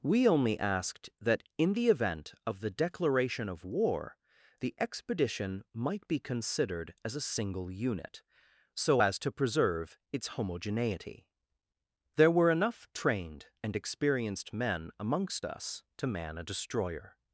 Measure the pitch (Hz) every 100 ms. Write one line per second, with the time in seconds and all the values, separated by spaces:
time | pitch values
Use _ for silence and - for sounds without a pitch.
0 | 139 226 247 156 120 107 101 95 - -
1 | - _ 110 113 - - 170 202 240 156
2 | 107 82 - - - 95 104 95 170 -
3 | 165 131 127 - 104 87 92 143 214 82
4 | 76 - _ _ _ _ 120 - 233 -
5 | - 190 127 - 98 95 - 113 131 202
6 | - 151 - 123 110 - 117 87 82 -
7 | 113 135 - - 101 95 92 92 123 95
8 | - - _ _ _ _ _ - - 131
9 | 101 - 139 - 131 143 113 82 82 -
10 | _ 135 - - 101 87 107 107 120 95
11 | - - _ _ _ _ _ _ _ _
12 | _ - 156 170 170 165 220 - - -
13 | 151 104 82 73 - _ 107 101 - -
14 | 143 135 110 98 - 107 120 87 82 -
15 | 107 156 190 - 80 - - - _ -
16 | 135 92 80 80 82 95 - 120 92 80
17 | - _ _